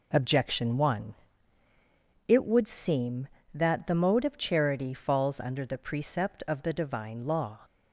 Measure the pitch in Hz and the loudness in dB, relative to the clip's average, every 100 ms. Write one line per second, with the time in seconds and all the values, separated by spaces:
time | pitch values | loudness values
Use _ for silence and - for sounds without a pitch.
0 | _ 151 123 143 - - 117 120 147 107 | _ 0 4 2 2 -2 -2 2 2 0
1 | 110 - - _ _ _ _ _ _ _ | -6 -14 -20 _ _ _ _ _ _ _
2 | _ _ - 240 - 233 220 - - 143 | _ _ 4 4 6 2 2 -2 0 0
3 | 120 123 135 - _ 147 165 165 - 170 | 0 -6 -8 -14 _ -2 0 0 0 2
4 | 180 226 277 - - 165 147 135 131 131 | 4 2 0 -4 0 2 2 0 -4 -6
5 | - 139 139 139 127 131 131 131 - 147 | 0 2 2 -2 -6 -6 -6 -8 -6 -6
6 | - - 190 - - 143 165 160 147 123 | -4 -4 -4 -6 -6 -4 -2 -4 -4 -4
7 | 107 113 127 160 117 92 - _ _ | -8 -8 -2 -2 -4 -10 -20 _ _